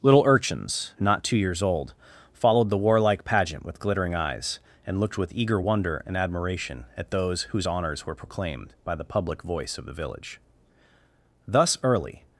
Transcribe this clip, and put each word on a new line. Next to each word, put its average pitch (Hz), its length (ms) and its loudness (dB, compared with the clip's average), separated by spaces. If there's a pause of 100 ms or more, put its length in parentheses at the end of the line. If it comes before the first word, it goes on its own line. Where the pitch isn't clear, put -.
Little 139 220 8
urchins, - 720 0
not 101 240 2
two - 140 0
years 92 240 0
old, 85 320 -2 (400)
followed 113 380 4
the 104 60 2
warlike 107 460 4
pageant 87 400 0
with - 160 -12
glittering 95 360 -2
eyes, 73 440 -6 (260)
and 95 140 -2
looked 104 200 -2
with 92 160 -2
eager 110 260 0
wonder 90 460 0
and 92 100 -8
admiration 87 720 -4 (100)
at - 160 -10
those 92 320 -2
whose 92 240 -4
honors 85 400 -4
were 78 80 -8
proclaimed 78 600 -8 (100)
by 87 100 -4
the 78 120 -8
public 82 360 -4
voice 85 360 -6
of 69 80 -14
the 69 80 -12
village. - 440 -10 (1080)
Thus 143 360 2
early 110 440 0 (140)